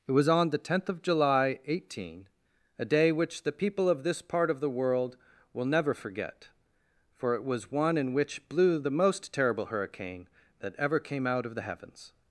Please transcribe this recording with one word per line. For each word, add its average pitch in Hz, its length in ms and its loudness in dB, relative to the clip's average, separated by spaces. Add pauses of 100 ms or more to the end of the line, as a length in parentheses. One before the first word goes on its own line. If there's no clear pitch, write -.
It 135 60 0
was 139 140 6
on 165 220 4
the 147 80 -2
tenth 185 320 -2
of 175 120 -8
July, 139 640 2
eighteen, 98 640 -8 (520)
a 120 60 -4
day 151 260 4
which 160 320 -2
the 151 80 -2
people 196 360 0
of 151 160 2
this 165 200 -2
part 170 260 0
of 143 100 -2
the 147 100 -2
world 127 460 0 (380)
will 123 120 -4
never 147 280 2
forget - 560 -8 (640)
for 120 220 0
it 107 80 -6
was 127 260 -4
one 156 300 2
in 131 140 -2
which - 360 -2
blew 170 300 4
the 143 100 -2
most 185 420 2
terrible 117 360 0
hurricane 92 600 -6 (320)
that 101 200 -6
ever 143 200 0
came 139 280 -4
out 127 180 -2
of 113 80 -8
the 113 80 -6
heavens. - 520 -12 (160)